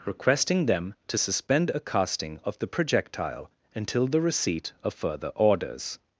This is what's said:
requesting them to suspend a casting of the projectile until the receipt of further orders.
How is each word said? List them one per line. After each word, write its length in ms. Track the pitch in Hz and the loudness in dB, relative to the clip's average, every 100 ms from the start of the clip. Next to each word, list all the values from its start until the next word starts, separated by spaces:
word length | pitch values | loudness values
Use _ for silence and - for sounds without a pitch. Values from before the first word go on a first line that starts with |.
requesting 600 | - - - 143 - 185 | -6 0 2 2 2 2
them 300 | 135 90 90 - - | 2 2 -2 -10 -6
to 100 | 107 | -4
suspend 540 | - - - 143 170 | -2 -4 0 2 2
a 100 | 147 | -2
casting 600 | - 104 92 - 78 78 | -2 0 0 -2 -6 -6
of 140 | - - | -6 -4
the 80 | 107 | -4
projectile 840 | - 160 113 - - 78 62 76 _ _ | -2 2 2 0 -6 -4 -6 -14 _ _
until 320 | 113 107 123 127 | -6 -2 0 2
the 140 | 151 | 2
receipt 520 | 165 - - 82 - _ | 0 0 -2 -2 -6 _
of 120 | 107 | -8
further 400 | - 87 76 76 - | -4 -4 -4 -8 4
orders. 640 | 107 95 - 62 - - _ | 4 4 0 -8 -10 -12 _